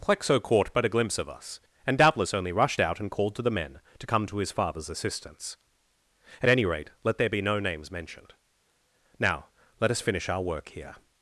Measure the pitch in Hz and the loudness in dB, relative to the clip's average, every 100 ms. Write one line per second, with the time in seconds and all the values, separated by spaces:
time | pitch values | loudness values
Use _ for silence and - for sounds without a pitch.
0 | - 202 - 135 - 110 95 - 113 117 | 2 0 4 2 6 4 4 0 2 0
1 | 110 - 71 62 - - _ _ - 131 | 0 -2 -6 -10 -16 -16 _ _ -4 6
2 | 156 120 92 101 90 90 139 - 85 85 | 6 6 0 0 -2 2 2 2 0 0
3 | 101 - 104 104 120 104 73 69 _ _ | -6 -2 -2 0 -2 -2 -6 -12 _ _
4 | - 113 104 104 95 - 90 78 78 82 | -2 0 0 -4 -4 -2 -2 -4 -10 -6
5 | 107 - - 82 - - _ _ _ _ | -6 -6 -12 -14 -14 -14 _ _ _ _
6 | _ _ - - 127 127 95 78 76 _ | _ _ -20 0 4 4 4 0 -6 _
7 | 110 - 117 104 98 104 98 80 78 87 | -2 0 0 2 0 0 -2 -4 -8 -10
8 | 80 - - _ _ _ _ _ _ _ | -10 -16 -20 _ _ _ _ _ _ _
9 | _ _ 107 76 - _ _ _ 110 117 | _ _ 0 0 -6 _ _ _ 0 2
10 | - 92 - 92 90 78 - - 71 - | 0 -2 -2 -2 -2 -4 -8 -16 -16 -18
11 | _ _ | _ _